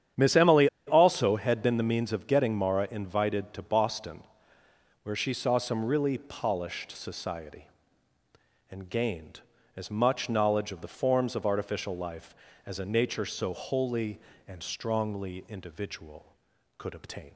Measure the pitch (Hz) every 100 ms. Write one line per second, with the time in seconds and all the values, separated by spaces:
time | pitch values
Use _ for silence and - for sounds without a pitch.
0 | _ - 135 165 170 151 139 _ - 156
1 | 180 - 110 104 123 117 123 117 113 117
2 | 113 110 90 139 120 107 95 95 101 110
3 | 95 104 107 101 98 - 90 110 110 -
4 | 87 78 - _ _ _ _ _ _ _
5 | 107 104 - 123 127 123 - 113 110 147
6 | 143 135 - - 117 92 87 - - -
7 | - 87 - 85 76 78 - _ _ _
8 | _ _ _ _ _ _ _ 95 90 117
9 | 120 85 80 - _ _ _ - 90 104
10 | 123 131 - 113 104 104 104 90 95 -
11 | 131 127 123 117 101 101 101 101 - 90
12 | 87 85 - - - - - 95 95 113
13 | 123 - 104 - 98 90 - 131 131 117
14 | 110 98 - - - 90 - - 113 110
15 | 107 101 95 92 - 104 90 80 101 -
16 | 78 76 - _ _ _ _ - 92 85
17 | - - 73